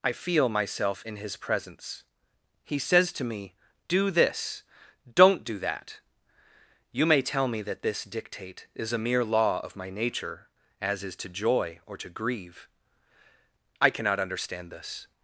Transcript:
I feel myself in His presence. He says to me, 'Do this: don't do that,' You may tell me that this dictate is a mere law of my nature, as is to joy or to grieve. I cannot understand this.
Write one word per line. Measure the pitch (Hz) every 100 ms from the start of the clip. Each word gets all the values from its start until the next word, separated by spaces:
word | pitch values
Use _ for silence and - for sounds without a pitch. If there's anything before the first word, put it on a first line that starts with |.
I | 135
feel | 120 - 170 127
myself | 107 101 - 101 98
in | 113 104
His | 104 -
presence. | - 104 95 82 - - _ _ _ _ _ _
He | - 143
says | - 180 180
to | -
me, | 123 107 98 _ _ _ -
'Do | 185 196
this: | 170 147 - - - _ - - _ 123
don't | 175 190 185
do | 113 104
that,' | 90 - - - _ _ _ _ _ _ _ _ _
You | 120
may | 160 147
tell | 127 139 131
me | 113
that | 104 95
this | 113 104
dictate | 101 113 - - 95 - -
is | - 110
a | 113
mere | 113 123
law | 110 110 110 90
of | - 98
my | 95
nature, | 98 120 - 85 87 _ _ _ _
as | 101 101
is | 98 -
to | 98
joy | 90 110 123 87 85
or | -
to | 98 92
grieve. | 87 113 120 87 - - _ _ _ _ _ _ _ _ _ _ _
I | 139
cannot | - 107 98
understand | 92 92 - 87 87
this. | 87 - - - _